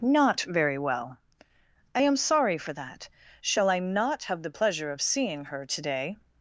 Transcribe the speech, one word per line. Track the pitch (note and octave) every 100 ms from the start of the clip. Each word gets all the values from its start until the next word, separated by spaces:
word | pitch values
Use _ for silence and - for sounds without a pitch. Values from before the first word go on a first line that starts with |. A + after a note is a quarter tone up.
"Not | A#3+ D4 C4+ G3+
very | - E3+ D3 C#3
well." | C#3+ B2 A#2+ B2+ _ _ - _ _ _ _
"I | B3+
am | C#4+ C#4
sorry | - D#4 B3 E3
for | -
that. | C#3+ B2+ - - _ - -
Shall | - - F#3+
I | F#3
not | F#3 G3 B3 D4+
have | - F3
the | D#3+
pleasure | - G#3+ D#3+ D3+
of | C#3+
seeing | - - B3 D3
her | C#3+ C#3
to | C3+ -
day?" | D3+ C3 C#3+ G#3+ _ _